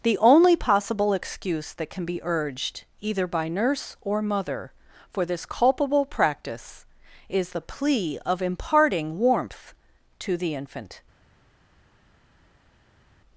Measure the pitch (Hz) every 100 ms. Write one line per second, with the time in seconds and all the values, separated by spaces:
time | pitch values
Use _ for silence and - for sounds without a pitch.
0 | 233 220 226 302 359 349 - 202 - 208
1 | 208 196 - - 190 160 151 - 160 -
2 | 170 175 175 170 151 131 - - - _
3 | 208 196 180 170 160 175 240 285 - -
4 | 202 208 208 202 180 127 101 _ - -
5 | - - 175 175 - - 247 262 277 285
6 | 277 - 165 147 - 117 - - - -
7 | - - - 190 180 170 - - 285 262
8 | 170 143 - 180 180 180 - 302 302 185
9 | 156 160 247 220 117 - - - _ _
10 | _ _ - 175 175 143 139 131 101 -
11 | _ _ _ _ _ _ _ _ _ _
12 | _ _ _ _ _ _ _ _ _ _
13 | _ _ _